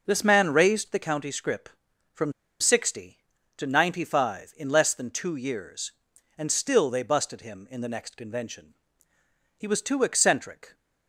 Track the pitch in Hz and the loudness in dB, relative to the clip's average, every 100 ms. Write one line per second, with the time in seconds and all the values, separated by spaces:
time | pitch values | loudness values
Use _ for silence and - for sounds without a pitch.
0 | - 196 208 202 180 143 185 214 - - | -2 0 4 4 6 4 4 2 -4 -6
1 | 160 147 143 - - 107 - _ _ _ | -4 -4 -4 -6 -6 -6 -10 _ _ _
2 | _ - 151 - _ _ - 233 - 110 | _ -6 -6 -6 _ _ 2 2 0 -8
3 | 90 _ _ _ _ - 143 139 175 175 | -18 _ _ _ _ -10 0 2 2 -2
4 | 156 151 120 92 95 - 139 151 147 - | -2 0 0 -4 -16 -12 2 4 4 -2
5 | 123 - 180 151 131 113 80 71 - _ | -8 -6 -6 -6 -6 -6 -8 -12 -12 _
6 | _ _ _ - 151 - - 262 139 127 | _ _ _ -10 -4 -2 4 4 4 -2
7 | 113 147 - 113 113 98 101 127 120 113 | 0 0 -2 -10 -14 -16 -12 -8 -6 -8
8 | - - 113 120 113 - 78 _ _ _ | -10 -16 -8 -8 -8 -14 -20 _ _ _
9 | _ _ _ _ _ _ 208 208 - 277 | _ _ _ _ _ _ -4 -2 0 0
10 | 214 - 196 139 - 80 - _ _ _ | 0 4 4 2 -2 -18 -20 _ _ _